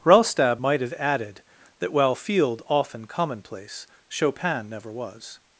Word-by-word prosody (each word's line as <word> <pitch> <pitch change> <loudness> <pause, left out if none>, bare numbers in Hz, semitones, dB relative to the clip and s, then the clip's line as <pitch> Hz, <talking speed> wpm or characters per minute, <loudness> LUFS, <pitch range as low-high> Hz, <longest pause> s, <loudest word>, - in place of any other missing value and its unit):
Rellstab 165 - +6
might 140 +4 +1
have 125 -1 -4
added 140 -8 -2 0.4
that 90 - -4
while 135 -3 +4
Field 160 - 0
often 140 -6 -1
commonplace, 125 - -7 0.2
Chopin 105 - -1
never 110 0 -12
was. 120 +2 -11
125 Hz, 130 wpm, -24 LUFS, 115-145 Hz, 0.4 s, Rellstab